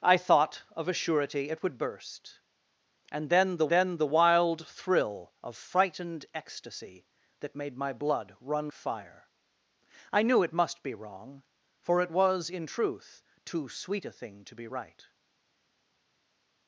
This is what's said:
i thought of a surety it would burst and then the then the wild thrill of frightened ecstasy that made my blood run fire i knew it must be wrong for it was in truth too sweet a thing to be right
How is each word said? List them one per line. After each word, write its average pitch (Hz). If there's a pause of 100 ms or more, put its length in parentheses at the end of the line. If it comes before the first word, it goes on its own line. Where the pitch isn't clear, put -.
i 180
thought 160 (120)
of 156
a 180
surety 143
it 160
would 151
burst - (720)
and 151
then 185
the 151
then 180
the 147
wild 170
thrill 110
of 117
frightened 175
ecstasy - (360)
that 143
made 143
my 139
blood 117
run 147
fire 101 (840)
i 208
knew 233
it 160
must 170
be 131
wrong 107 (380)
for 175
it 180
was 185
in 170
truth - (200)
too 151
sweet -
a 113
thing 101
to 113
be 117
right 113 (1600)